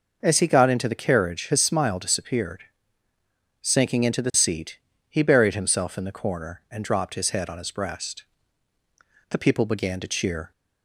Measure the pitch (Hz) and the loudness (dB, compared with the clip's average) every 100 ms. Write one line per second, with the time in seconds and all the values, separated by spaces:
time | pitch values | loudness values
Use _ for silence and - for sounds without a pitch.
0 | _ _ 190 151 165 143 131 123 117 113 | _ _ 2 2 4 6 6 4 0 -2
1 | - 127 87 87 - 147 - 160 131 92 | 2 4 2 -4 -4 0 0 0 0 -2
2 | - - - 123 87 90 - _ _ _ | -4 -4 -2 -4 -4 -10 -18 _ _ _
3 | _ _ _ _ _ _ - 139 123 123 | _ _ _ _ _ _ -2 0 2 0
4 | 120 113 123 - - 80 80 - _ _ | 0 0 0 2 2 -2 -8 -16 _ _
5 | _ 156 151 135 104 104 92 - 90 - | _ 0 4 6 6 2 -2 -2 -2 -6
6 | 95 - 110 87 80 87 _ - 104 101 | -8 -6 -6 -6 -8 -12 _ -10 -2 -2
7 | 92 - 90 104 85 85 87 - 95 90 | -2 -4 -2 -2 -4 -8 -10 -6 -8 -6
8 | - - _ _ _ _ _ _ _ _ | -10 -12 _ _ _ _ _ _ _ _
9 | _ _ _ - 143 - 110 104 95 92 | _ _ _ 0 0 2 0 0 -4 -6
10 | 92 - 101 82 82 _ _ _ | -6 -4 -4 -4 -10 _ _ _